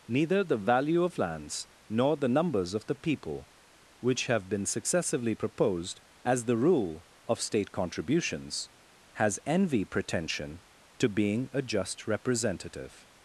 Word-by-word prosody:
Neither 165 - +3
the - - +1
value 130 - +4
of 180 0 -1
lands, 80 -4 -3 0.2
nor 130 +9 +3
the 140 -3 +1
numbers 125 - +2
of 110 0 -3
the - - -2
people, - - -4 0.5
which 125 +1 +1
have 110 -6 +1
been 100 -2 -2
successively 125 - +1
proposed 90 -3 -1 0.2
as 125 -2 +2
the 120 -2 +3
rule 95 - +3 0.2
of - - 0
State - - 0
contributions, 70 +1 -2 0.4
has 105 -2 +1
envy 180 - +3
pretension 75 -1 -3 0.4
to - - +4
being 105 +5 0
a 140 - 0
just 110 -7 -3
representative. 110 - -3
115 Hz, 135 wpm, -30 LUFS, 95-135 Hz, 0.5 s, value